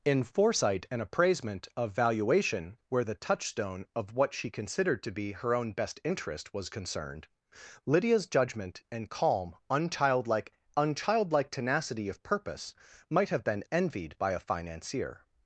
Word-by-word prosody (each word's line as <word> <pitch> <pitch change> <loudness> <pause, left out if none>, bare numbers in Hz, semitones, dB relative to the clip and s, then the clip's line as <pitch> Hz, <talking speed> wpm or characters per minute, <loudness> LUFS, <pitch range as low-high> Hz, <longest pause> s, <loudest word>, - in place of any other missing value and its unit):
In 140 -3 +4
foresight 125 - +3
and 125 - -3
appraisement 120 - +1
of 120 -3 -1
valuation 110 - +2
where 125 -1 +2
the 110 -2 -4
touchstone 95 - -2
of 115 -2 -4
what 140 +3 +3
she 125 - -4
considered 120 - -1
to - - -5
be 100 -1 -5
her 120 +4 0
own 120 -3 0
best - - -4
interest - - -4
was 95 -4 -5
concerned, 80 -5 -7 0.6
Lydia's 190 - +5
judgment 110 - 0
and 115 -4 -7
calm, 85 -3 +1
unchildlike 135 -7 +2 0.2
unchildlike 150 0 +2
tenacity 130 -5 -1
of 95 -1 -9
purpose 205 0 -3 0.4
might 185 +4 +4
have 155 -9 0
been 105 -2 -1
envied 145 - -1
by - - +1
a - - -1
financier. 85 -1 -5
120 Hz, 145 wpm, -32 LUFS, 100-150 Hz, 0.6 s, Lydia's